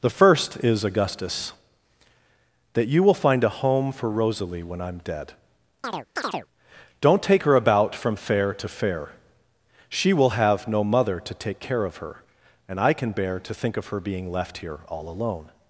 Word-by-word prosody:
'The 125 Hz, -, +2 dB
first 185 Hz, +1 st, +6 dB
is, 115 Hz, -3 st, +2 dB
Augustus, 100 Hz, -2 st, -2 dB, 1.2 s
that 115 Hz, -1 st, +1 dB
you 165 Hz, +7 st, +4 dB
will 200 Hz, 0 st, +8 dB
find 135 Hz, -8 st, +3 dB
a -, -, +5 dB
home 135 Hz, 0 st, 0 dB
for 130 Hz, -4 st, -5 dB
Rosalie 105 Hz, -6 st, -2 dB
when 90 Hz, +1 st, -10 dB
I'm 90 Hz, 0 st, -8 dB
dead. -, -, -9 dB, 1.7 s
Don't 195 Hz, -, +5 dB
take 195 Hz, -1 st, +5 dB
her 145 Hz, -2 st, +6 dB
about 105 Hz, -4 st, +4 dB
from 120 Hz, -5 st, -2 dB
fair 100 Hz, -1 st, 0 dB
to 100 Hz, -, -8 dB
fair; -, -, -4 dB, 0.8 s
she 190 Hz, -, +2 dB
will 135 Hz, -8 st, +5 dB
have 105 Hz, 0 st, +2 dB
no 105 Hz, -2 st, 0 dB
mother 105 Hz, -4 st, +1 dB
to -, -, -10 dB
take -, -, -8 dB
care -, -, -2 dB
of -, -, -7 dB
her, -, -, -13 dB, 0.4 s
and 95 Hz, 0 st, -7 dB
I 150 Hz, -, +5 dB
can 125 Hz, -8 st, -4 dB
bear 95 Hz, -2 st, -3 dB
to 95 Hz, -, -9 dB
think 120 Hz, -4 st, -4 dB
of -, -, -6 dB
her 105 Hz, -, -5 dB
being 95 Hz, -2 st, -7 dB
left 90 Hz, 0 st, -5 dB
here 80 Hz, -5 st, -11 dB
all 80 Hz, 0 st, -9 dB
alone.' 90 Hz, -3 st, -6 dB
105 Hz, 175 wpm, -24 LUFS, 95-130 Hz, 1.7 s, will